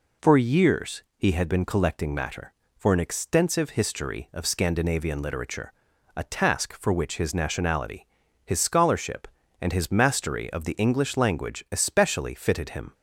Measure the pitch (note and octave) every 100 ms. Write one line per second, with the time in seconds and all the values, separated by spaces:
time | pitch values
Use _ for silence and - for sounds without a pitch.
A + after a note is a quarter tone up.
0 | _ _ D#3 C#3+ A#2 D#3 F3 F2+ - -
1 | _ _ G2+ E2+ E2+ F#2 F2+ G#2 F2 -
2 | D#2 C#2+ B1 - - _ _ _ G#2+ F2+
3 | E2 - - E3 F3 - D3+ - G#2 -
4 | C#2 G#1+ - - E2 - F2+ E2+ E2+ E2
5 | D#2 C#2+ D2 C2+ A#1+ - - _ _ _
6 | _ - - - F#3+ E2 - - - F2
7 | D2+ - D#2+ F#2 D2+ - E2+ D#2 A1+ G1+
8 | _ _ _ _ - F2 - E3+ E3+ G2+
9 | - - - _ _ _ F2+ F#2 D#2+ G2+
10 | C3 - - A#1+ A1+ F2 E2 - A2 B2+
11 | C#3 - A#2+ D#2+ A#1 - - E2 - -
12 | G#3 - B1+ B1+ - F2+ D2 - - _